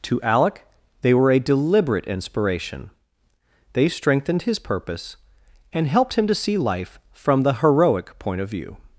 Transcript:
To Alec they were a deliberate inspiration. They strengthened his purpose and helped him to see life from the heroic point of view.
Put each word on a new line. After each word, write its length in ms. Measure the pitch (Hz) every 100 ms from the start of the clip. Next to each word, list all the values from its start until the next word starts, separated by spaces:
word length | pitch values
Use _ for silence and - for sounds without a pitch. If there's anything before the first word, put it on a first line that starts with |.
To 180 | - 120
Alec 440 | 117 117 175 - _ _ _ _
they 120 | 123
were 180 | 123 131
a 80 | 131
deliberate 640 | 131 139 151 208 156 98 -
inspiration. 840 | 95 - - 104 87 - 69 95 _ _ _ _ _ _ _ _
They 140 | 123 156
strengthened 560 | - 151 139 139 175
his 160 | - 220
purpose 560 | - 95 - 85 - - _ _ _ _ _
and 160 | 165 156
helped 260 | 185 262
him 140 | - 214
to 80 | 208
see 220 | - 208
life 420 | 117 90 92 - _
from 300 | _ - 135
the 140 | 131 117
heroic 640 | 156 139 170 98 - -
point 240 | 104 92
of 80 | 98
view. 300 | 98 65 - -